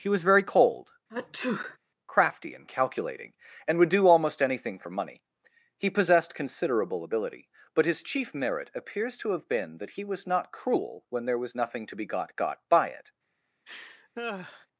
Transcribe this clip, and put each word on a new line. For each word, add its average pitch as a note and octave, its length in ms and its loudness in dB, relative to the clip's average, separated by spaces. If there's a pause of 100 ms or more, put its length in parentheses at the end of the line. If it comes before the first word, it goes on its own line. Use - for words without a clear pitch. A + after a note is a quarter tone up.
He G3+ 80 -4
was G3 140 0
very G3 180 6
cold, B2 540 2 (1120)
crafty, D3+ 480 0
and C2+ 140 -20
calculating, E2 680 -4 (320)
and E3+ 140 0
would F3 80 8
do F#3+ 180 4
almost D#3+ 340 6
anything B2 380 -2
for F2 140 -12
money. F2+ 320 -8 (520)
He G3 140 -2
possessed F3 460 2
considerable G#2+ 680 -2
ability, D#2+ 460 -4 (260)
but D#3 120 4
his D#3+ 160 -2
chief - 320 -6
merit G#2 420 -4
appears G#3+ 420 -8
to A3 120 -6
have E3+ 180 -4
been F2 300 -4
that G2+ 140 -10
he G3+ 120 -10
was G3 220 -8
not F3+ 260 -2
cruel G2 560 -4
when A#2+ 160 -4
there B2 140 0
was A#2+ 180 -6
nothing A#2+ 300 -4
to G#2 100 -14
be G#2+ 80 -6
got F#2 320 -6
got D2+ 320 -4
by D3+ 200 6
it. - 260 -16 (1700)